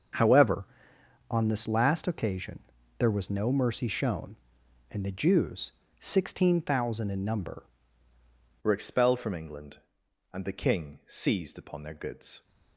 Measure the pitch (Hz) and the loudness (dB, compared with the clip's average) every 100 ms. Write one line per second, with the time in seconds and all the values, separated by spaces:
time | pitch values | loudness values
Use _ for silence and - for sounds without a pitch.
0 | _ - 113 135 117 87 - _ - _ | _ 2 6 8 6 2 -4 _ -20 _
1 | _ _ _ 117 110 107 - 110 127 170 | _ _ _ 0 0 0 0 2 2 2
2 | - - 110 92 - - - _ _ _ | -4 -2 -2 -2 -8 -12 -18 _ _ _
3 | 117 101 - 101 110 135 123 - 120 - | 2 2 -2 -2 0 2 0 0 -4 -2
4 | 131 92 - 113 _ _ _ _ _ 104 | -2 -2 -6 -18 _ _ _ _ _ -6
5 | 98 92 156 190 90 92 - _ _ _ | -4 0 2 4 2 -6 -12 _ _ _
6 | - 196 185 - 180 175 - 135 120 110 | 0 0 0 0 2 2 0 0 0 -2
7 | 104 98 101 110 85 - _ _ _ _ | -2 -2 -2 -2 -4 -10 _ _ _ _
8 | _ _ _ _ _ _ 107 98 - - | _ _ _ _ _ _ 0 2 2 2
9 | 123 127 110 90 80 73 73 - _ _ | 2 2 -2 -6 -6 -12 -14 -18 _ _
10 | _ _ _ 92 95 - 139 98 73 73 | _ _ _ -8 -8 -2 0 0 -4 -14
11 | - - 151 101 80 - - 73 76 76 | -4 0 2 0 -2 -10 -12 -12 -10 -8
12 | 76 - - - _ _ _ | -10 -8 -8 -8 _ _ _